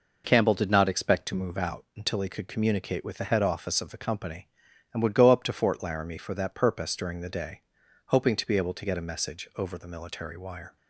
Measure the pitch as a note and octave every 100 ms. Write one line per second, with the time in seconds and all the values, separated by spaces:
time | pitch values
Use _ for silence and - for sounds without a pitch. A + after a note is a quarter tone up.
0 | _ _ - A#2+ G#2+ G2 F#2+ G#2 F#2+ -
1 | - F#2 - F#2+ F#2 F#2 F2 E2+ _ -
2 | - G#2+ F#2+ - F#2 A2+ A2 G2+ - F2+
3 | G2 - G2 A2 G2 E2 - - E2+ -
4 | - G#2+ F2 E2 - _ _ _ _ A#2
5 | A2 G#2 B2 B2 - - G#2 - F2 D#2+
6 | E2 E2 - F#2+ F#2+ - A#2+ - D#2+ -
7 | F2+ F2 F2+ F2+ D2+ - _ _ _ _
8 | _ C3 B2+ G#2+ - G2+ F2+ F2+ G2 F2+
9 | E2 D#2+ - E2 - - F#2 F2+ F2 E2+
10 | E2+ - E2 F2+ F#2 F2 E2 _